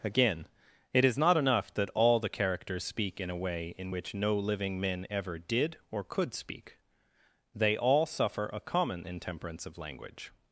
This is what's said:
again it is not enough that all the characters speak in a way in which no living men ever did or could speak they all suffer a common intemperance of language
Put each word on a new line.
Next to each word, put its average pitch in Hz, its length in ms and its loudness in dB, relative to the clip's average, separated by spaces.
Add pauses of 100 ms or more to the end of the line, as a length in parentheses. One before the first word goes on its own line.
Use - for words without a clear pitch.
again 104 440 2 (460)
it 127 120 6
is 123 120 2
not 165 200 6
enough 131 360 2
that 101 180 0
all 117 280 6
the 104 100 -2
characters 92 540 -2
speak - 360 -4
in 92 100 -4
a 90 80 -4
way 87 400 -4
in 92 140 -6
which 92 260 -6
no 104 220 2
living 98 440 -2
men 92 280 -2
ever 101 280 -4
did 123 400 -2 (140)
or 104 120 -4
could 160 300 -4
speak - 440 -14 (800)
they 107 180 4
all 143 300 4
suffer 107 480 -2
a 104 60 -6
common 101 480 -2
intemperance 87 580 -8
of 82 120 -12
language 65 540 -12 (200)